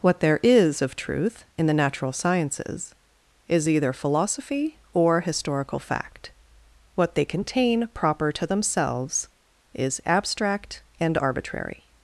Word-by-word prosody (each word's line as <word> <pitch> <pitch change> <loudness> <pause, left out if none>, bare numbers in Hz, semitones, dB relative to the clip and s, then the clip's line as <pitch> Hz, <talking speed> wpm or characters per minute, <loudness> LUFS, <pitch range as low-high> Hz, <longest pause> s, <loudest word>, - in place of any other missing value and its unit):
What 180 -1 +4
there 155 -2 +4
is 205 - +6
of 130 -1 -1
truth 225 +2 -4
in 160 - +3
the 155 - +3
natural 140 -2 0
sciences, 160 0 -2 0.5
is 165 -1 +2
either 150 -5 +3
philosophy 275 - -1 0.2
or 170 -1 +5
historical 150 -5 -3
fact. - - -7 0.6
What 170 -1 +1
they 145 -2 +2
contain 235 +5 +1
proper 155 -4 0
to 170 - -3
themselves 180 - 0 0.5
is 130 0 -2
abstract 200 +3 0 0.2
and 165 -1 +1
arbitrary. 135 -3 -4
165 Hz, 125 wpm, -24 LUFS, 145-195 Hz, 0.6 s, is